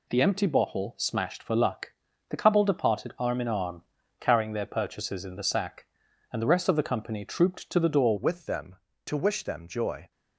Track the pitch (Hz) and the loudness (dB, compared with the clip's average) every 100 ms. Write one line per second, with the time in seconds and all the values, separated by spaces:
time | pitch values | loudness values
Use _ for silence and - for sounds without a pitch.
0 | _ 123 156 190 190 135 104 101 98 - | _ 2 2 2 2 2 2 -2 -4 -6
1 | - 107 92 - - 117 110 - - _ | -4 -2 -4 -8 -2 2 2 -2 -16 _
2 | _ _ _ - 220 208 202 185 123 107 | _ _ _ 2 4 4 2 2 0 0
3 | 113 - 123 123 120 107 90 87 _ _ | -4 -4 -2 0 0 -2 -2 -6 _ _
4 | _ _ - 117 110 107 101 113 101 - | _ _ 4 4 2 -4 -2 -2 -4 -6
5 | - 95 95 92 - 113 92 - _ _ | -8 -6 -6 -6 -2 -2 -4 -10 _ _
6 | _ _ _ 117 117 175 - 156 151 117 | _ _ _ -2 2 2 2 0 0 -4
7 | - 107 101 - 185 - - 170 165 143 | -4 -8 -6 2 2 2 -2 0 2 4
8 | 123 104 127 175 - 85 78 98 _ _ | 4 2 -2 -4 -6 -6 -6 -20 _ _
9 | - 151 185 202 - 80 85 120 107 71 | -6 -2 0 -2 -6 -8 -8 -4 -2 -4
10 | 85 _ _ | -12 _ _